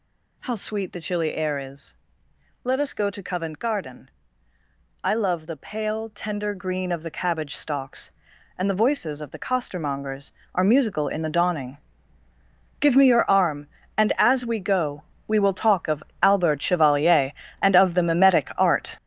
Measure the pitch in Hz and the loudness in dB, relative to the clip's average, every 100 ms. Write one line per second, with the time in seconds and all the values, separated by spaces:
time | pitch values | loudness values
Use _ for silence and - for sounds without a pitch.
0 | _ _ _ _ - 226 - 208 190 175 | _ _ _ _ -4 -2 -2 -2 -4 -8
1 | - 180 160 - 156 143 135 139 - - | -4 -2 -2 -2 -4 -4 -8 -8 -8 -10
2 | _ _ _ _ _ _ 247 262 285 - | _ _ _ _ _ _ -4 -2 -2 -2
3 | 202 196 185 175 160 156 233 208 143 123 | -4 -4 -6 -4 -4 -6 -4 -4 -6 -16
4 | 131 _ _ _ _ _ _ _ _ _ | -20 _ _ _ _ _ _ _ _ _
5 | 185 220 202 170 156 156 - 214 214 220 | -2 0 0 -2 -4 -10 -8 -6 -4 -4
6 | 220 - 220 208 208 196 185 185 180 170 | -8 -8 -6 -4 -4 -4 -4 -2 -2 -4
7 | 160 - 180 160 151 - - 147 135 - | -6 -4 -2 -2 -2 -4 -2 -4 -6 -8
8 | - _ _ _ _ - 202 185 240 294 | -8 _ _ _ _ -4 -2 2 2 2
9 | 160 147 151 151 - - - 180 151 139 | -2 -6 -8 -10 -4 -4 -2 -4 -4 -4
10 | 139 135 - _ _ - 190 262 233 160 | -6 -6 -8 _ _ 0 4 4 2 -2
11 | 147 156 160 165 180 160 127 143 _ _ | -2 -2 -2 2 2 0 -6 -12 _ _
12 | _ _ _ _ _ _ _ _ 294 254 | _ _ _ _ _ _ _ _ 2 6
13 | 269 240 - 196 175 147 147 _ _ - | 6 4 4 2 2 -2 -12 _ _ 0
14 | 214 - 214 262 240 226 185 190 151 147 | 0 2 2 2 -2 -4 0 0 0 -4
15 | _ _ - 214 196 190 226 190 - 156 | _ _ -2 2 2 2 2 2 0 -4
16 | - _ 196 196 170 147 - 170 151 147 | -6 _ 2 4 2 0 0 4 4 4
17 | 160 160 135 - - - 196 190 190 175 | 4 2 0 -8 -20 -2 4 4 4 2
18 | 170 170 190 175 - - 185 143 - - | 0 4 4 4 -2 0 2 2 -2 -6